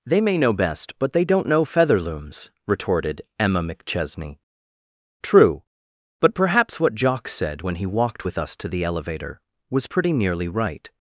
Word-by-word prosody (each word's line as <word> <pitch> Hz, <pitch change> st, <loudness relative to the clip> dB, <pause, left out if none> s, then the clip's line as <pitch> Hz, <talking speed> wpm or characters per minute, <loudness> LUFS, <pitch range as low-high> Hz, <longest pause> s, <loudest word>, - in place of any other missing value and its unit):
"They 205 Hz, -, +3 dB
may 205 Hz, -4 st, +2 dB
know 130 Hz, -7 st, +3 dB
best, 95 Hz, -6 st, 0 dB
but 135 Hz, +1 st, -1 dB
they 170 Hz, +1 st, +3 dB
don't 190 Hz, 0 st, +2 dB
know 155 Hz, +1 st, +4 dB
Featherlooms," 85 Hz, -, 0 dB, 0.2 s
retorted -, -, -1 dB, 0.2 s
Emma 95 Hz, -5 st, +2 dB
McChesney. 80 Hz, -2 st, -5 dB, 0.8 s
"True. -, -, +6 dB, 0.6 s
But 165 Hz, -, +5 dB
perhaps 190 Hz, +5 st, +2 dB
what 160 Hz, -8 st, +2 dB
Jock 130 Hz, +1 st, 0 dB
said 75 Hz, +1 st, 0 dB
when 90 Hz, -1 st, -5 dB
he 95 Hz, +2 st, -4 dB
walked 115 Hz, +4 st, -2 dB
with -, -, -5 dB
us -, -, -3 dB
to -, -, -6 dB
the 90 Hz, -1 st, -3 dB
elevator 85 Hz, -2 st, -6 dB, 0.3 s
was 135 Hz, 0 st, +2 dB
pretty 175 Hz, -2 st, +1 dB
nearly 90 Hz, -8 st, -1 dB
right. 110 Hz, +4 st, -4 dB
110 Hz, 165 wpm, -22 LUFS, -, 0.8 s, True